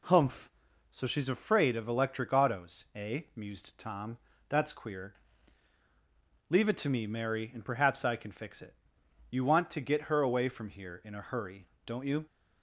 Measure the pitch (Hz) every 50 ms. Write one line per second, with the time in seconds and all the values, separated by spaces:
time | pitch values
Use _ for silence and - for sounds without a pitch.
0 | - - 180 175 143 123 - - - - _ _ _ _ _ _ _ _ - -
1 | 131 120 - 151 135 127 127 - - - 220 214 165 131 113 113 107 113 120 123
2 | 135 131 - - 123 - 135 135 139 131 107 92 87 85 - - - _ _ 107
3 | 104 107 117 156 - _ _ 110 104 101 101 98 - - _ - - 110 101 101
4 | 107 113 117 - _ _ _ _ _ _ 143 151 147 - - - - 113 98 95
5 | 92 98 - _ _ _ _ _ _ _ _ _ _ _ _ _ _ _ _ _
6 | _ _ _ _ _ _ _ _ _ _ 156 196 220 214 208 - - 143 131 120
7 | 110 104 107 113 113 113 110 110 113 113 - 117 107 - 120 110 143 139 131 -
8 | - 123 117 110 - 104 - - 113 101 - - 117 - _ _ _ _ _ _
9 | _ _ _ _ - - - 131 127 135 151 170 175 - - 156 123 120 147 147
10 | 147 - 156 147 143 127 123 123 123 131 - - 113 101 - 104 95 90 87 90
11 | - 107 104 104 - - - 120 104 92 95 98 - _ _ _ _ - 117 123
12 | 135 139 139 156 156 - _ _ _ _ _ _